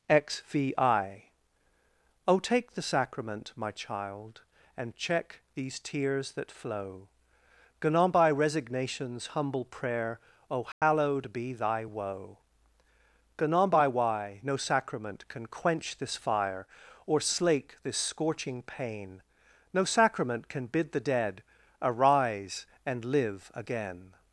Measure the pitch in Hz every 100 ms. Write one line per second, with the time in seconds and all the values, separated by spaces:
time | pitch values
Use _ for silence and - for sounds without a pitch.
0 | - 151 - - - 151 135 - 131 110
1 | 98 98 _ _ _ _ _ _ _ _
2 | _ _ - 185 - 247 240 - - 143
3 | 123 - 113 104 107 - 107 101 - 104
4 | 101 101 110 - _ _ _ - 120 -
5 | - 170 - - _ - 131 - - 147
6 | 139 139 135 - 135 - 127 107 98 92
7 | 95 _ _ _ _ _ _ _ 160 165
8 | 180 175 165 143 151 151 117 127 131 -
9 | 131 120 - 156 143 135 120 - 127 117
10 | 113 117 _ _ _ 131 113 - 156 156
11 | 147 139 101 120 123 120 110 113 110 104
12 | 98 95 95 98 _ _ _ _ _ _
13 | _ _ _ - 156 170 190 165 143 123
14 | 117 107 101 101 131 139 - 139 - 123
15 | 107 98 - - 113 - 175 165 - -
16 | 135 - - 107 98 95 - - - -
17 | - 151 - - 175 147 - - 135 -
18 | - - 160 151 143 127 - - 123 107
19 | 98 95 _ _ _ _ _ 180 185 -
20 | 226 - 135 117 - 143 120 160 160 147
21 | 120 123 107 98 _ _ _ _ 131 117
22 | 135 143 123 101 98 - - _ - 123
23 | 117 143 113 98 - 127 113 117 101 90
24 | 92 _ _